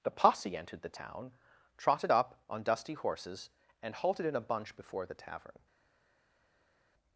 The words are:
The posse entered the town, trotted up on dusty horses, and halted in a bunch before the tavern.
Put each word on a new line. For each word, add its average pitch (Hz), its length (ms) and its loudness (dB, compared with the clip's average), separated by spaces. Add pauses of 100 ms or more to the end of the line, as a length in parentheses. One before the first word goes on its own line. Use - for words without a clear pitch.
The - 80 0
posse 196 460 4
entered 85 240 -10
the - 160 -12
town, 120 380 -12 (440)
trotted - 360 2
up 123 380 4
on 107 160 -6
dusty 113 300 2
horses, 90 560 -6 (300)
and 113 140 -8
halted 180 320 0
in 147 80 0
a 120 60 0
bunch 110 340 -4
before 95 320 -8
the 95 80 -12
tavern. - 460 -14 (1600)